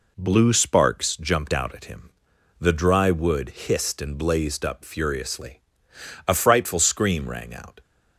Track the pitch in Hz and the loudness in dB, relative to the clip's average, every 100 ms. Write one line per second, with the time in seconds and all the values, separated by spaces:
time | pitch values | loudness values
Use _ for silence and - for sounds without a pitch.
0 | _ - 90 104 117 113 - 92 67 - | _ -6 2 6 6 4 2 4 4 2
1 | - - 80 82 73 71 64 - - - | -6 -6 -2 -2 0 -4 -4 -10 -16 -18
2 | - _ _ _ _ _ 87 78 90 95 | -18 _ _ _ _ _ 0 2 4 4
3 | 95 82 85 73 65 - - 90 - - | 4 2 0 -2 -6 -12 -4 -2 -2 -6
4 | 73 71 80 80 76 - 73 - - - | -8 -4 -2 0 -2 -4 -8 -8 -14 -6
5 | 76 67 65 - 62 - _ _ _ - | -4 -4 -8 -10 -12 -20 _ _ _ -20
6 | - - - 95 123 120 - 87 - - | -18 -6 -2 2 6 4 2 0 0 2
7 | 104 82 64 60 58 60 - - _ _ | 0 0 -4 -10 -12 -16 -18 -20 _ _
8 | _ | _